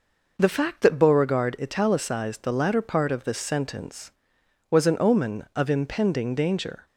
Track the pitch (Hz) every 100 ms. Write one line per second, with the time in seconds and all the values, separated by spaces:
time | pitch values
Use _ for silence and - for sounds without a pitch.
0 | _ _ _ - 190 - 311 - - 143
1 | 156 143 135 131 123 - 139 - 214 185
2 | - 117 110 110 127 123 160 226 220 165
3 | 147 131 123 113 - 147 135 107 - -
4 | - _ _ _ _ _ _ 160 160 160
5 | 196 240 120 107 - - 139 139 139 -
6 | 214 139 117 127 160 185 - - _